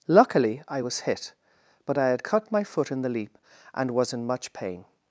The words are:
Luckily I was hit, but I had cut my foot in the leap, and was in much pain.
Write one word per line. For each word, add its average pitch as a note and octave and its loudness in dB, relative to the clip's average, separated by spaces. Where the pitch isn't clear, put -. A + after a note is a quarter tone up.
Luckily D3 4
I C#3 -6
was B2 -6
hit, - -4
but C#3 -2
I C3+ 2
had B2+ 0
cut - -2
my G#3 0
foot - -4
in C3 -4
the B2+ -2
leap, A2 -6
and C3 -4
was A#2+ 0
in A#2 -6
much B2+ -6
pain. F#2 -10